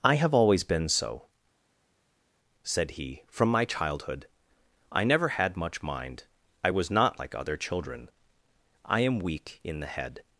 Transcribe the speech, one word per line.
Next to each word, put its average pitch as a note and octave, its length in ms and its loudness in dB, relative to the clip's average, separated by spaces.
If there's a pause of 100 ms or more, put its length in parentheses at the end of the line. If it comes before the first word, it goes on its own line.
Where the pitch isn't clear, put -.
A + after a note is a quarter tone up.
"I C3+ 120 6
have D3+ 180 2
always G#2+ 300 6
been D#2+ 260 0
so," - 380 -4 (1400)
said - 280 -2
he, C2+ 380 -10
"from A#2 200 2
my A#2 160 2
childhood; D2 640 -4 (640)
I G#2 140 0
never D#3 240 4
had F#2+ 280 0
much E2 240 -4
mind; C2 440 -8 (380)
I F#2 60 2
was F#2 240 0
not A2 260 4
like - 160 -10
other C#2+ 220 -4
children; - 540 -6 (760)
I G#2+ 180 0
am B2+ 180 2
weak E2+ 440 -4
in D#2 160 -6
the C#2+ 80 -6
head. B1+ 340 -8 (180)